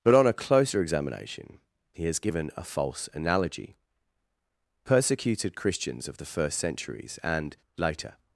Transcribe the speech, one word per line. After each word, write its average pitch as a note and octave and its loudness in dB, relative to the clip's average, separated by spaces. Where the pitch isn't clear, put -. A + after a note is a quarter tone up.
But A#2+ 8
on C3 8
a A#2 6
closer C3+ 2
examination, C#2+ -4
he E2 -8
has E2 0
given E2 -2
a - -10
false - -4
analogy. E2+ -2
Persecuted A#2+ 2
Christians C2 -2
of - -12
the D2+ -12
first D2+ -2
centuries, - -6
and, D#2 -4
later, D#2+ -4